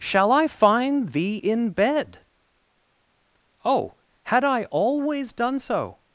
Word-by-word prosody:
Shall 195 +3 +3
I 300 +4 +5
find 245 +2 +2
thee 185 +8 -2
in 220 +2 -1
bed? 215 - -1 1.5
Oh, - - 0 0.3
had 250 +3 +2
I 260 -5 +1
always 280 -1 -1
done 245 +3 -2
so? 270 - -5
245 Hz, 115 wpm, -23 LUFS, 210-280 Hz, 1.5 s, I